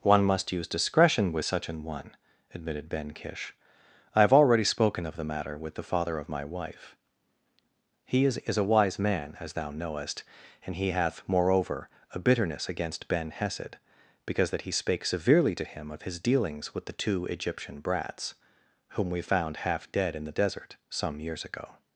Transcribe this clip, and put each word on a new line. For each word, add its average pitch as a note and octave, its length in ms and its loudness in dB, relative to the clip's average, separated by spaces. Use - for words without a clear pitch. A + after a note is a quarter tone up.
"One G2+ 220 8
must G2 280 2
use F2 160 -2
discretion A2 640 4
with D#2+ 140 -2
such - 240 -2
an D#2+ 160 -6
one," D2+ 320 -8
admitted D#2+ 360 -8
Ben D2+ 240 -6
Kish. - 420 -12
"I A2 60 8
have G#2 120 8
already B2 320 8
spoken G#2 420 2
of D#2 100 -8
the D#2+ 80 -4
matter D2+ 320 -6
with D#2 160 -8
the - 160 -10
father E2+ 300 0
of D2+ 100 -8
my C#2+ 160 -6
wife. D#2+ 500 -10
He C3 180 2
is B2+ 140 2
is G#2 100 0
a G2 100 2
wise G#2 300 4
man, E2+ 400 -2
as D#2+ 140 -10
thou D2+ 180 -4
knowest, D2+ 520 -6
and F#2 80 -4
he F#2+ 160 -2
hath E2+ 360 -2
moreover F2+ 640 2
a - 80 -8
bitterness F#2+ 500 2
against E2+ 400 -6
Ben D#2+ 220 -2
Hesed - 480 -6
because F#2 240 2
that E2 120 -4
he F#2 80 -8
spake - 320 -2
severely A2+ 520 2
to F#2 100 -4
him D2+ 260 -10
of D#2 120 -12
his F2 160 -8
dealings F2+ 560 0
with - 100 -6
the - 140 -10
two F#2+ 260 -2
Egyptian - 540 -6
brats, - 560 -4
whom F#2 200 -2
we F2 140 -2
found E2 340 0
half - 340 -4
dead F#2 240 0
in D2+ 100 -6
the D2+ 140 -4
desert - 380 -2
some D2+ 280 -4
years D#2+ 240 -6
ago. - 340 -12